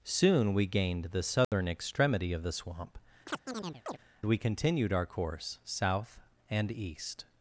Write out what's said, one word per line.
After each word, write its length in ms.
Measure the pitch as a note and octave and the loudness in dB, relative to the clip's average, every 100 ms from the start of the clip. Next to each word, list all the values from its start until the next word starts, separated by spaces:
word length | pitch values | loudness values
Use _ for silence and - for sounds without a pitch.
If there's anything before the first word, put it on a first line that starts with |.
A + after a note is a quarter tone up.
Soon 500 | - - F#3 E3+ G#2+ | -4 4 6 6 4
we 120 | G2 | 4
gained 440 | G2 G2+ F#2 F2 E2 | 2 2 0 0 -2
the 120 | F#2 | -2
southern 440 | F2 - B2+ G2 F2 | 0 2 2 2 0
extremity 680 | E2+ - - C#3+ G#2 F2 | -2 -6 0 2 2 0
of 100 | E2+ | -2
the 80 | E2+ | -4
swamp, 460 | - - E2 F2 - _ - - C#4+ - A3+ F#3 B2+ - - - _ G#2 | -6 -8 -10 -12 -14 _ -20 -10 -10 -8 -8 -8 -10 -12 -12 -16 _ 0
we 120 | A2+ | 2
continued 540 | A2+ G#2 D#3 E3 G#2 | 2 2 2 2 2
our 140 | F#2 | 2
course 540 | E2+ - E2 D#2+ - - | 0 -2 -4 -4 -10 -14
south 540 | - - G2 F#2+ A2 - - _ _ | -10 -2 0 0 -4 -16 -20 _ _
and 220 | G#2+ G#2 | -2 -2
east. 560 | A2+ F#2+ D#2+ - - - _ | -4 -8 -8 -12 -12 -18 _